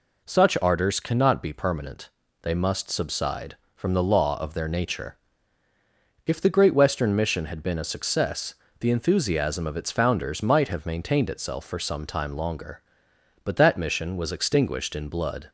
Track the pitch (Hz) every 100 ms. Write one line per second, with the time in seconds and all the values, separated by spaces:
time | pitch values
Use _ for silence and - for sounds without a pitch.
0 | _ _ - - 185 - 90 85 95 -
1 | - 120 135 110 80 73 92 80 71 -
2 | - _ _ _ 85 85 92 98 - -
3 | 80 - 71 64 65 - _ _ 95 92
4 | 92 104 76 71 78 82 80 87 87 -
5 | - - _ _ _ _ _ _ _ _
6 | _ _ - 160 185 196 196 135 139 -
7 | 113 101 107 92 80 85 90 82 78 87
8 | - 160 95 - - - _ _ 120 120
9 | 160 202 117 78 76 80 80 76 - -
10 | 120 107 69 78 107 151 143 90 87 82
11 | - 147 110 - - 67 - 87 - 78
12 | 73 80 73 69 82 80 - - _ _
13 | _ _ _ _ - - 156 - 80 -
14 | 82 92 82 85 - 143 139 65 - 78
15 | 76 85 78 71 78